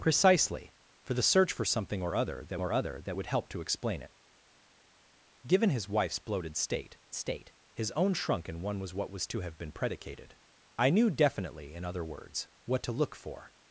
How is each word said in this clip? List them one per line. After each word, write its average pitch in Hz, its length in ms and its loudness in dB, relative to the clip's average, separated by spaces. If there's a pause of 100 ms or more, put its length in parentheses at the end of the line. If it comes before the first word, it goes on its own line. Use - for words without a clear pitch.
"Precisely: 160 720 4 (300)
for - 100 -4
the 120 80 2
search 190 320 6
for - 100 -2
something 101 380 0
or 87 140 0
other 82 300 0
that 90 140 -4
or 90 140 0
other 82 280 -2
that 92 140 -6
would 95 120 -4
help - 240 -2
to 90 100 -4
explain 87 400 -4
it. 64 100 -14 (1400)
Given 190 220 4
his 120 180 2
wife's 98 320 0
bloated 85 380 -2
state - 400 -4 (180)
state, - 380 -8 (220)
his 110 200 -4
own 190 200 2
shrunken 85 480 -2
one 101 180 -2
was 92 140 -6
what 92 160 -2
was 95 200 -6
to 110 120 -2
have 85 160 -6
been 78 140 -8
predicated. - 680 -8 (400)
I 131 140 4
knew 220 180 6
definitely, 85 640 0
in 87 120 -6
other 90 200 -2
words, - 440 -8 (160)
what 123 180 0
to - 80 -4
look 131 240 0
for." - 380 -10 (180)